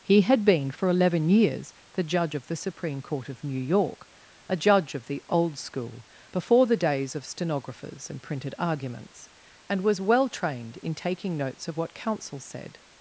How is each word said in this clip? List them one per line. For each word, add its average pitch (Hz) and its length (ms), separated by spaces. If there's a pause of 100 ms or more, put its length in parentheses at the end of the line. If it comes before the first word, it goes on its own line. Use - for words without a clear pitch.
He 202 200
had 220 220
been 151 280
for 185 180
eleven 175 400
years 180 440 (200)
the 185 100
judge 165 320
of 135 120
the 170 100
Supreme 151 460
Court 135 260
of 135 160
New 135 160
York 160 480 (420)
a 190 60
judge 190 400
of 123 100
the 143 240
old 170 280
school 117 460 (280)
before 240 340
the 226 120
days 139 380
of 139 100
stenographers - 840
and 143 140
printed 135 340
arguments 135 720 (420)
and 190 120
was 196 180
well 233 300
trained 120 480
in 160 180
taking 180 400
notes 139 320
of 165 80
what 165 180
counsel - 460
said. - 400 (220)